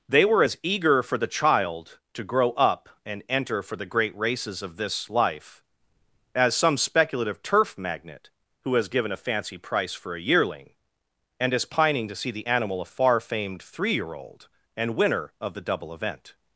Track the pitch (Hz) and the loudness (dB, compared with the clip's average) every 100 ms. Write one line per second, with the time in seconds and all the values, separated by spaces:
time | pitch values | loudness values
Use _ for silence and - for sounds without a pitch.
0 | - 139 202 214 139 - 170 202 160 135 | 4 4 6 6 4 2 -4 0 4 4
1 | 117 120 113 - 151 123 90 82 80 - | 2 -2 -2 2 2 4 0 -6 -14 -20
2 | _ - 98 127 123 120 127 90 - _ | _ -12 -2 2 2 4 2 2 -8 _
3 | 110 104 - 131 135 107 - 92 98 117 | -10 -10 -4 -4 -2 -4 -4 -8 -2 0
4 | 110 101 113 123 - 92 95 82 104 - | 0 0 -2 -2 -6 -8 -10 -6 -4 -4
5 | - 110 104 78 - - _ _ _ _ | -2 2 2 0 -16 -20 _ _ _ _
6 | _ _ _ 127 123 - 165 143 - 160 | _ _ _ 2 2 4 2 2 0 2
7 | 156 127 110 98 - 208 214 - 92 80 | 2 0 -4 -6 0 2 2 -4 -6 -6
8 | 82 71 - _ _ _ - 127 101 127 | -10 -20 -20 _ _ _ 0 0 0 -2
9 | 110 95 - 107 - 90 - 107 92 - | -2 -6 -4 -4 -6 -14 -4 -2 -2 -8
10 | 92 85 92 175 110 73 69 _ _ _ | -8 -6 0 2 2 -4 -16 _ _ _
11 | _ _ _ _ 127 123 - - 156 139 | _ _ _ _ 0 0 -2 2 2 2
12 | 107 98 127 107 117 123 107 92 87 - | -4 -6 -6 -6 -2 0 0 -4 -6 2
13 | 131 117 - 110 101 92 - - 214 151 | 4 4 0 -4 -4 -8 -12 -6 -2 -2
14 | 82 76 65 - - _ _ - 113 113 | -4 -8 -14 -18 -20 _ _ -6 -4 2
15 | 196 104 73 _ 101 92 92 90 80 82 | 2 2 -4 _ -8 -6 -4 -4 -6 -6
16 | 107 71 - _ _ | -6 -6 -16 _ _